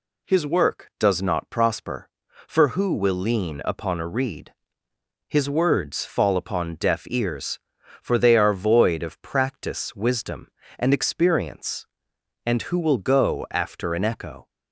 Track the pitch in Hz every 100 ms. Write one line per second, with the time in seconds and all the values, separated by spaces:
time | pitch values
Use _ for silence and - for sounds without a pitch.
0 | _ _ _ 185 147 170 131 - - _
1 | 104 87 95 80 _ 117 117 - - 65
2 | - _ _ - - - 143 139 196 131
3 | 98 92 98 117 87 73 - - 101 85
4 | 85 104 131 78 - _ _ _ _ _
5 | _ _ _ 151 139 147 170 120 76 -
6 | - - 104 92 - 92 85 82 98 82
7 | - 123 98 71 - - _ _ _ -
8 | - 120 120 113 104 95 104 117 101 82
9 | 80 - - 135 135 _ - 71 - -
10 | 113 123 - 82 - _ - - 131 135
11 | - - 175 147 80 - - - - _
12 | _ _ _ _ - 120 - 175 160 123
13 | 92 135 98 71 - 87 85 - 87 85
14 | 104 117 87 67 _ _ _